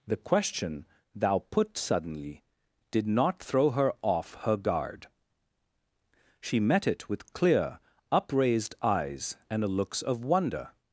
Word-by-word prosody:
The - - -1
question, 75 -4 -1 0.3
thou 100 -1 +2
put 215 - -1
suddenly, 75 -4 -3 0.5
did 110 -1 0
not 130 +13 +2
throw 140 +3 +3
her 135 +1 +2
off - - -1
her 110 -1 +2
guard. 100 - -3 1.3
She 120 - 0
met 105 - +3
it - - -1
with - - -7
clear, - - +3 0.3
upraised 120 -5 +2
eyes 70 -2 -1
and 110 0 -1
a - - +1
looks 95 0 -1
of 125 -2 -3
wonder. 175 +5 0
110 Hz, 130 wpm, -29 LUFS, 95-135 Hz, 1.3 s, throw